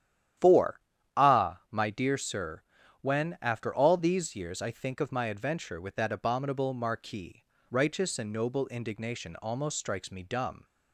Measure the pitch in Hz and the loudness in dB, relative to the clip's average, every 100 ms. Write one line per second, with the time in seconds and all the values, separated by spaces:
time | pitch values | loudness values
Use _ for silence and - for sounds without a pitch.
0 | _ _ _ _ 180 160 85 - _ _ | _ _ _ _ 8 8 6 -6 _ _
1 | _ - 143 120 90 92 _ 107 107 107 | _ 6 8 8 4 -4 _ -2 -2 0
2 | 131 139 - 104 82 90 _ _ - _ | 0 0 -4 -6 -6 -10 _ _ -20 _
3 | 131 143 160 175 120 113 117 - 147 180 | -2 0 -2 -4 -4 -2 -4 4 6 6
4 | 170 185 165 104 85 92 113 - 135 127 | 2 0 -2 -8 -8 -6 -6 -6 -8 -4
5 | 147 127 117 101 135 165 - 82 95 - | -4 -2 -4 -4 -4 -6 -8 -8 -8 -4
6 | 110 123 117 127 139 135 135 127 117 113 | -2 0 -2 -2 -2 -2 -2 -2 -4 -4
7 | - 107 87 - _ _ _ 120 151 - | -8 -10 -10 -16 _ _ _ 0 0 0
8 | 185 - 107 110 120 135 131 120 117 107 | -4 -4 -6 -2 -2 -2 -4 -4 -6 -6
9 | 110 120 - - 110 120 147 - - 98 | -6 -8 -10 -10 -6 -4 -4 -4 -4 -6
10 | - 95 90 123 117 76 _ _ _ | -6 -14 -6 -4 -4 -8 _ _ _